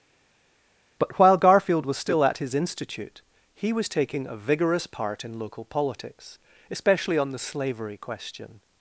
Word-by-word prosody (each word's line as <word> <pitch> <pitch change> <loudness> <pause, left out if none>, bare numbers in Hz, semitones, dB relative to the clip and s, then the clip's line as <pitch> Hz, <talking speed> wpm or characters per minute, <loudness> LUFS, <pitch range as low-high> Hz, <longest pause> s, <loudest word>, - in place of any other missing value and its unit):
But - - -2
while 190 0 +9
Garfield 185 -4 +6
was 140 -1 -3
still 155 -4 +2
at 135 - +1
his 140 -2 -5
Institute, 165 +5 -5 0.3
he 210 +2 -3
was 225 -3 -1
taking 140 -3 -3
a - - -10
vigorous 165 +9 0
part 105 +1 -7
in 115 -1 -11
local 110 +1 -11
politics, 140 -1 -6 0.3
especially 190 -4 +1
on 140 -2 0
the 130 - -8
slavery 115 -7 -6
question. - - -12
145 Hz, 150 wpm, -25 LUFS, 120-175 Hz, 0.3 s, while